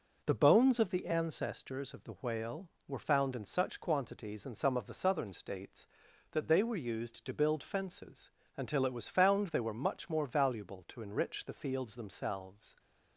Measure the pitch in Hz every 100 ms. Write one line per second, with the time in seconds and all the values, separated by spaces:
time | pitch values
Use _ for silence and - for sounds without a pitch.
0 | _ _ - 117 147 202 262 247 202 180
1 | 175 165 165 - 117 - - 135 139 110
2 | - 101 123 113 113 143 190 _ - 135
3 | - 143 135 123 104 - 185 - - 147
4 | 123 117 104 104 135 110 143 127 107 -
5 | 180 175 110 - - 98 98 - - _
6 | - _ _ - 107 170 226 214 120 113
7 | 117 - - 98 151 156 - 196 190 -
8 | - - - _ _ - 127 143 131 123
9 | - - 190 202 190 139 113 107 160 -
10 | - 156 143 147 139 117 95 95 87 -
11 | 104 110 170 - - - 139 131 120 120
12 | 104 - 123 98 95 101 - - _ _
13 | _